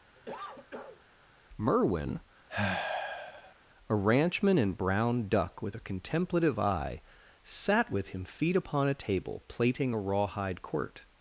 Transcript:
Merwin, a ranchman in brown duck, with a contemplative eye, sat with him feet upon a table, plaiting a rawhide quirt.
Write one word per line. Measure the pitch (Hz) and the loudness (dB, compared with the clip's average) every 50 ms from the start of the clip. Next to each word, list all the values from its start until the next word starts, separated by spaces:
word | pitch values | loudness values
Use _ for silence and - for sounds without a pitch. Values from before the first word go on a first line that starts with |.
| _ - - - - 233 - - - - - - - - - - - - - - - - - - - - - - - - - | _ -20 -20 -18 -14 -12 -10 -10 -10 -12 -12 -16 -16 -14 -14 -14 -14 -16 -18 -20 -20 -20 -20 -20 -20 -20 -20 -20 -20 -18 -8
Merwin, | - 107 127 190 247 233 135 90 78 73 69 - 170 - _ - - - - - - 104 98 - - - - - - - - - - - - - - - - - - - - - - - - | -2 0 2 4 4 4 2 2 0 -2 -2 -4 -6 -8 _ -20 -20 -18 -10 -4 -2 -2 -2 -2 -2 -4 -4 -4 -4 -6 -6 -8 -10 -12 -14 -16 -18 -20 -20 -20 -20 -20 -20 -20 -20 -4 -2
a | 113 | 0
ranchman | 104 95 104 117 135 156 175 - - - 196 190 | 2 4 4 4 6 4 2 0 2 2 4 4
in | 160 110 98 90 | 4 4 2 0
brown | - 92 92 95 104 113 120 120 123 110 98 | 0 0 2 2 2 2 2 2 0 0 2
duck, | 110 101 87 95 - - | 2 2 2 0 -4 -6
with | - 101 - | -8 -6 -6
a | - | -8
contemplative | - - 98 92 - - - 165 180 175 170 175 165 156 113 107 | -8 -8 -8 -8 -4 -2 -2 -2 0 0 0 2 2 2 2 2
eye, | 101 101 95 82 71 65 60 - - - - - - - - _ | 2 2 2 0 -2 -4 -6 -8 -12 -20 -20 -20 -20 -20 -20 _
sat | _ - - - - - 202 226 233 - | _ -6 -4 -2 2 4 4 2 2 2
with | - 101 98 - | -2 -2 -2 -2
him | - 92 90 | -6 -8 -8
feet | - - - 151 165 180 | -8 -4 0 0 2 2
upon | 180 - - - 143 139 139 | 2 0 0 0 2 2 2
a | 139 | 0
table, | - - - 98 90 - - - - - - | -2 0 0 0 0 0 -4 -8 -8 -10 -14
plaiting | - - 120 123 127 - 139 127 117 | -2 2 2 2 4 2 0 0 0
a | 110 | 0
rawhide | 98 98 98 101 101 98 - 104 98 95 90 - | 0 2 2 2 2 2 0 -2 -2 -2 -4 -6
quirt. | - - - 151 - - - - - - _ _ | -6 -4 -4 -4 -4 -4 -8 -18 -20 -20 _ _